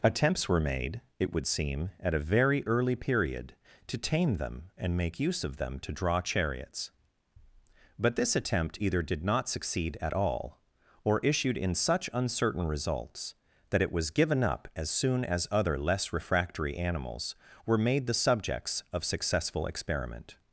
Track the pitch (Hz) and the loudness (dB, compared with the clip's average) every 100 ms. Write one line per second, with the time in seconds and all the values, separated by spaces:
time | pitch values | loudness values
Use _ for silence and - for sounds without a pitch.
0 | 113 - 151 185 - 87 76 65 64 117 | 4 4 2 2 2 2 2 0 -4 -6
1 | _ _ 95 85 - - 73 69 90 - | _ _ 0 0 -2 -2 -2 -2 -4 -2
2 | 90 78 76 107 135 139 - 117 127 123 | 0 0 2 4 4 2 0 0 0 -2
3 | - 120 78 64 - - _ - - 117 | 0 2 2 -2 -8 -16 _ -20 -10 -6
4 | - 156 175 90 62 62 82 - 90 87 | 0 2 2 0 -4 -8 -14 -6 -2 0
5 | 85 - 151 175 78 67 65 67 - 78 | 0 -2 -4 -2 -6 -4 -6 -6 -8 -2
6 | 90 87 - 107 78 64 - - - _ | 0 0 0 0 0 -4 -10 -12 -12 _
7 | _ _ _ - - - _ _ - - | _ _ _ -20 -20 -20 _ _ -20 0
8 | 113 - 240 143 - 92 80 - 101 87 | 0 2 0 0 2 2 0 0 0 0
9 | 78 82 92 120 - 95 - 95 82 73 | 0 -2 0 0 -2 -6 -4 -2 -2 -2
10 | 80 92 95 60 - - _ _ _ _ | -2 0 0 -2 -6 -12 _ _ _ _
11 | 107 107 139 151 131 120 92 85 - 180 | 2 4 4 2 0 0 0 2 2 0
12 | - 123 127 - 113 85 82 73 85 69 | 0 -2 -2 0 0 0 -2 -2 -2 -4
13 | 58 - - - _ _ _ 98 92 85 | -4 -12 -14 -14 _ _ _ 2 2 2
14 | 78 - 160 135 110 64 - - 78 - | 0 2 2 4 2 -2 -6 -6 -4 0
15 | 131 127 - 87 - 104 90 71 76 95 | 0 0 0 -2 2 2 2 0 0 0
16 | - 85 - 90 90 - 73 - 87 82 | 0 -4 2 0 0 -2 -4 0 -2 -2
17 | 64 58 - - - - - 110 113 139 | -4 -8 -10 -12 -20 -12 2 4 4 2
18 | 120 113 - 117 92 62 - - - 87 | 0 0 2 2 0 -4 -4 -8 -4 -4
19 | - 82 - 87 - 78 80 - - 73 | -2 -4 0 0 0 -4 -4 -6 -4 -2
20 | 62 57 - - _ | -2 -10 -14 -20 _